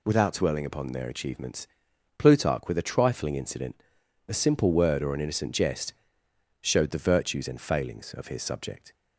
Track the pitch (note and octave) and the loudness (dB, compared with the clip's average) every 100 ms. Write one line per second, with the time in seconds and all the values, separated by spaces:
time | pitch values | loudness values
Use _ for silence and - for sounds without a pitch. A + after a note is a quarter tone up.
0 | - A2 G2+ - F2 D2+ C#2+ D2+ C2+ B1+ | 2 4 2 2 0 0 -4 -6 -6 -6
1 | B1 - C2+ B1+ B1+ - - _ _ _ | -8 -6 -8 -6 -10 -10 -16 _ _ _
2 | _ - D3+ D3 - B1 - E2+ - - | _ 4 6 8 4 0 -2 -4 0 2
3 | B2 - D2+ C#2 B1+ B1 B1+ - _ _ | 2 2 -4 -4 -6 -6 -8 -8 _ _
4 | _ _ - G2 D3+ D3 G2 E2 E2+ C#2+ | _ _ -8 0 0 2 4 4 4 2
5 | C#2+ C#2+ D2+ - C2+ - D#2+ B1+ - _ | -2 -2 -4 -4 -6 0 0 0 -10 _
6 | _ _ _ _ _ _ - F2 D2+ D#2 | _ _ _ _ _ _ 0 2 2 0
7 | - F2+ - C#2 C2 B1+ - D2+ B1+ G#1+ | 2 2 2 -6 -6 -10 -2 -2 -2 -10
8 | - - - B1+ - C2 - - - _ | -14 -14 -10 -10 -6 -8 -8 -12 -18 _
9 | _ | _